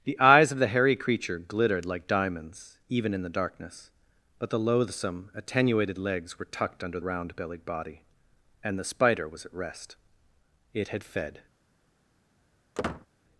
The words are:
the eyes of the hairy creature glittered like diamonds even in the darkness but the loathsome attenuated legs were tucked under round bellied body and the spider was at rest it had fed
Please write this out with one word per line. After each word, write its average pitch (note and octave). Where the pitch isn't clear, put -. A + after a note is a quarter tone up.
the -
eyes C#3+
of C#3
the B2
hairy B2+
creature G#2+
glittered G2
like F2+
diamonds F2+
even A2
in F#2+
the F2+
darkness F2
but A#2
the A#2+
loathsome G#2+
attenuated G#2+
legs F#2
were -
tucked -
under F2
round F2
bellied E2+
body D#2+
and G2
the F#2
spider A2
was E2
at -
rest E2+
it G#2
had G2+
fed -